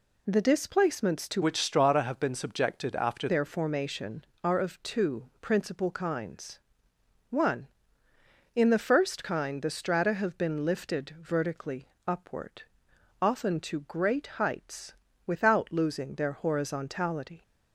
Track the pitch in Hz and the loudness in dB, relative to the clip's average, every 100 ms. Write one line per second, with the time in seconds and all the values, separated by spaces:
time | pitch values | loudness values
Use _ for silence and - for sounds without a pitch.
0 | _ _ - 208 233 302 - 381 381 - | _ _ 0 4 6 4 2 4 4 4
1 | 190 156 - 202 160 - - 156 135 147 | 0 0 -2 0 2 0 2 6 6 6
2 | 127 127 139 127 120 - 123 - 135 - | 2 -2 -2 -2 -6 0 0 0 -4 0
3 | 117 - 135 156 147 - 156 147 139 - | -2 -2 0 0 0 -2 -2 -2 -4 -6
4 | 104 127 _ _ 175 185 180 - - 240 | -8 -10 _ _ 0 0 -2 -6 -6 0
5 | 180 120 - _ - 214 - 185 185 - | 0 0 -10 _ 0 0 0 -4 -4 -2
6 | 180 135 104 - - - _ _ _ _ | -4 -4 -6 -12 -18 -18 _ _ _ _
7 | _ _ _ 254 294 120 135 _ _ _ | _ _ _ 0 0 0 -8 _ _ _
8 | _ _ _ _ _ - 233 226 - 262 | _ _ _ _ _ 2 4 4 4 4
9 | 381 - - 165 139 139 151 - - 170 | 4 -4 -4 -2 -2 -2 -4 -4 0 2
10 | 190 202 196 - 170 151 151 180 - 156 | 2 0 -4 -2 -2 0 0 -2 -2 -6
11 | 135 156 156 170 165 165 151 131 - _ | -6 -16 -4 -2 -2 -4 -8 -8 -10 _
12 | - 175 - - - - - _ _ _ | -6 -6 -6 -10 -10 -16 -20 _ _ _
13 | _ _ 190 247 208 160 - 156 147 165 | _ _ 0 0 -2 -2 -4 -8 -6 -2
14 | 190 277 - - 196 - - - - - | 0 0 -6 -2 -2 -2 -12 -16 -16 -20
15 | _ _ - 170 220 214 - 165 160 143 | _ _ -6 2 4 4 2 0 0 -2
16 | 131 139 147 143 165 151 143 139 135 - | -8 -4 -4 -2 -2 -2 -2 -6 -6 -4
17 | 175 160 131 170 _ _ _ | -2 -2 -8 -16 _ _ _